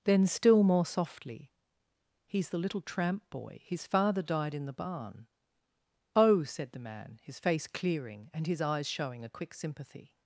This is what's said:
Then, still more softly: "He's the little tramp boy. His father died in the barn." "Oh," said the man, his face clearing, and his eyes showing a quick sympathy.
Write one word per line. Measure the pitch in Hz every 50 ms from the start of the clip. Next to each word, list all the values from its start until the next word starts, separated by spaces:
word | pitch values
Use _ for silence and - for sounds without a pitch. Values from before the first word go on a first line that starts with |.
| _
Then, | 202 202 196 190
still | 180 - - - 233 226 214 202
more | 190 180 180 170
softly: | - - 185 170 - - - - 135 113 - 139 _ _ _ _ _ _ _ _ _ _ _ _ _ _ _ _
"He's | _ - 196 175 -
the | -
little | 170 170 196 - 196
tramp | - - - - 175 175 185 202 _ _
boy. | - 131 113 110 - - _
His | - 180 170 -
father | - - 190 196 208 190 190
died | 170 151 165 156 151 151 143
in | 147 143
the | 139 127
barn." | - - 185 180 147 113 98 - 107 113 _ _ _ _ _ _ _ _ _ _ _ _ _ _ _ _ _ _
"Oh," | 214 220 220 214 180 147
said | - - - 143 120
the | - 123
man, | 120 110 107 107 104 107 117 113 _
his | - 135 -
face | - 185 165 156 -
clearing, | - - - - 180 165 151 131 113 107 104 107 160 -
and | 160 160
his | 165 180 147
eyes | 160 147 151 147 147
showing | - - - 151 135 123 120 117
a | 113
quick | - - 170 - -
sympathy. | - - 156 147 - 143 _ - - 143 _ _ _ _